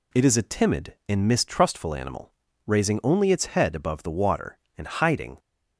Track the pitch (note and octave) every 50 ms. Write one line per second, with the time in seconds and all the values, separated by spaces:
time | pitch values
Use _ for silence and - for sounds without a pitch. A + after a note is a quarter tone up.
0 | _ _ _ B2+ B2 C#3 G#2+ A#2+ G2+ _ - - A#3 G#3 A2+ C#2+ D#2 - - _
1 | _ - G2+ G2 G2 G#2+ B2 A#2 - - - - F3+ - - - - E2 D2+ C2+
2 | C2 C2+ B1+ - - _ _ _ _ _ _ _ _ - G#2+ G#2+ G2+ G2 G#2 A2
3 | - B2 E3+ G3+ G3+ F#3+ F#3 F3 - - - F#3+ D3 E2+ D#2 D#2 - D#2+ D#2 D#2
4 | - E2+ D#2 F2+ G2+ G2 E2+ - - - - _ _ _ _ - D#2 - - -
5 | D#3 E3 D3 - - A#1+ C2+ - _ _ _ _ _ _ _